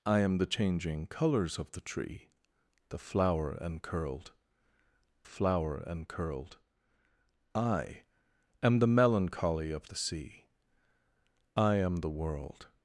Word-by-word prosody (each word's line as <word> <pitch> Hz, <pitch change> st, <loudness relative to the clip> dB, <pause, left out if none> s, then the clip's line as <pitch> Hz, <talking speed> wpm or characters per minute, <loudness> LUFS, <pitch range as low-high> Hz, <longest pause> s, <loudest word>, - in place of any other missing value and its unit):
I 105 Hz, 0 st, +5 dB
am 95 Hz, -2 st, +2 dB
the 95 Hz, -, +2 dB
changing 85 Hz, -6 st, -1 dB
colours 110 Hz, -, +1 dB
of -, -, -8 dB
the -, -, -9 dB
tree; -, -, -8 dB, 0.6 s
The -, -, -8 dB
flower 85 Hz, -6 st, +1 dB
uncurled 80 Hz, -3 st, -6 dB, 0.9 s
flower 85 Hz, -6 st, 0 dB
uncurled: 80 Hz, -3 st, -7 dB, 1.0 s
I 110 Hz, -4 st, -1 dB, 0.6 s
am 120 Hz, -1 st, +6 dB
the 120 Hz, -1 st, +6 dB
melancholy 95 Hz, -9 st, +4 dB
of 75 Hz, -1 st, -7 dB
the -, -, -16 dB
sea; -, -, -5 dB, 1.1 s
I 105 Hz, -1 st, +5 dB
am 90 Hz, -3 st, +1 dB
the 80 Hz, -2 st, -3 dB
world. 75 Hz, -2 st, -7 dB
85 Hz, 110 wpm, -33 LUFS, 80-105 Hz, 1.1 s, am